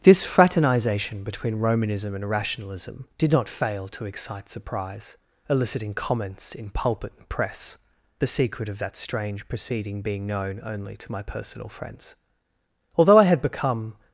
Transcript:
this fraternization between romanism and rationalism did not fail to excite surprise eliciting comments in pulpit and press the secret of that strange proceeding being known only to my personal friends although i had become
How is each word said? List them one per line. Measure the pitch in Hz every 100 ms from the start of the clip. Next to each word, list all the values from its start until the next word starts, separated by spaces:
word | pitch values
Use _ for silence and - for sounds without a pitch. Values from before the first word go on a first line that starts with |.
this | 190 190
fraternization | - - 180 170 143 123 110 101 - 104
between | 101 - 117 110
romanism | 113 113 110 101 104
and | 98 101
rationalism | 107 104 - 98 95 - 107 - -
did | 156
not | 147 107
fail | - 117 101 95
to | -
excite | 104 - - 101 -
surprise | 110 - 110 95 101 - - _ _ -
eliciting | 139 117 120 107
comments | 101 - 120 101 95 -
in | - 104
pulpit | - 127 110 - -
and | -
press | - 98 - - - _ _ _ _
the |
secret | 127 - 123 - 104
of | 101
that | 98
strange | - - 117 104 101 -
proceeding | - - 117 104 101
being | 104 101
known | 101 101 98 98
only | 113 107 101 104
to | -
my | 98
personal | 101 110 104 - 101
friends | - - 104 - - _ _ _ _ _ _ _
although | - 165 214
i |
had | 190 160
become | - - 135 113 110 - _